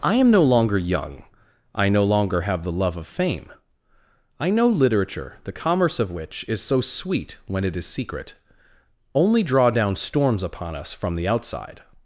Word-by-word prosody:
I 205 - +2
am 255 -1 +6
no 205 -4 +7
longer 115 -8 +4
young, 85 -6 -4 0.5
I 100 - +2
no 100 0 +4
longer 100 -3 +1
have 90 -2 -3
the 90 - -4
love 90 0 -2
of 80 - -10
fame; - - -4 0.9
I 165 +6 -1
know 230 +4 +4
literature, 125 - 0
the - - -8
commerce 170 -1 0
of 115 -5 0
which 80 -3 -8
is 110 -2 -2
so 135 -2 +2
sweet 130 +9 -2
when 95 0 -4
it 95 -2 -3
is 85 - -3
secret, - - -6 0.8
only 220 +6 +4
draw 130 -6 +4
down 110 -5 0
storms 130 -1 +1
upon 85 -2 -7
us 70 - -5
from 85 - -4
the 85 +2 -4
outside. 115 +2 -3
105 Hz, 180 wpm, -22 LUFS, 90-140 Hz, 0.9 s, no